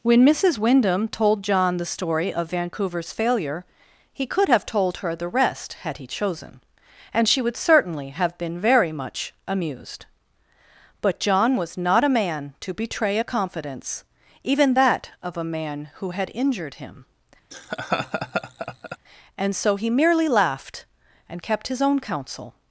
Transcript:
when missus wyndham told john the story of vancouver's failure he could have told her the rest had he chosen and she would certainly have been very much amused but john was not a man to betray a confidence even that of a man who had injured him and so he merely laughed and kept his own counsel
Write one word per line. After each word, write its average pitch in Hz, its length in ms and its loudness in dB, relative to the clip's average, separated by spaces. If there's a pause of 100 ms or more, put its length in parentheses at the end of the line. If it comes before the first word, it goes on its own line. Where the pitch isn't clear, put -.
when 240 200 8
missus 302 340 6
wyndham 214 500 4
told 214 360 2
john 185 340 2
the 175 80 -2
story 165 480 -2
of 165 160 -4
vancouver's 175 640 -4
failure 185 520 -2 (460)
he - 140 -4
could 381 220 0
have 240 180 2
told 190 320 0
her 170 180 -4
the 170 120 -6
rest 214 540 -2
had 151 160 -6
he 131 100 -12
chosen - 520 -6 (540)
and 226 160 2
she 269 120 2
would 240 140 -2
certainly 175 540 2
have 165 300 -2
been 170 200 -6
very 208 320 4
much 139 440 -8 (120)
amused 165 600 -4 (920)
but 196 180 0
john 208 360 2
was 175 220 -4
not 180 260 4
a 285 60 2
man 165 520 0
to 185 120 -6
betray 214 460 -2
a 226 60 0
confidence 170 840 -6 (360)
even 269 340 2
that 247 400 2 (100)
of 180 120 -6
a 170 80 -4
man 156 520 -6
who 190 160 -6
had 190 240 -6
injured 220 400 -2
him 117 320 -14 (2250)
and 196 160 0
so 202 220 0
he 214 140 -2
merely 320 380 4
laughed 175 560 0 (440)
and 170 160 -10
kept 214 240 -2
his 254 120 -4
own 277 200 2
counsel - 560 -8 (140)